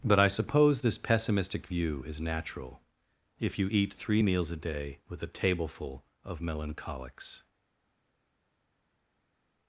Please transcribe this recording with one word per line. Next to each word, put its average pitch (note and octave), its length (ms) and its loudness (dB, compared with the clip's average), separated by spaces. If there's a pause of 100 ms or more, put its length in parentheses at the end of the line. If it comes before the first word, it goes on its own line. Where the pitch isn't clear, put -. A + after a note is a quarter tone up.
But G#2 160 6
I G2 100 6
suppose D3 520 4
this A#2 160 2
pessimistic G2+ 680 0
view D#2+ 420 -2
is D#2 140 -8
natural D#2+ 600 -6 (600)
if A2 180 -2
you G2 120 0
eat G2+ 240 2
three A2 280 0
meals F2+ 300 2
a E2+ 60 -4
day D2 500 -6
with E2 160 -10
a E2 40 -8
tableful D#2 760 -2 (220)
of D#2+ 160 -8
melancholics. D2+ 1040 -8 (2250)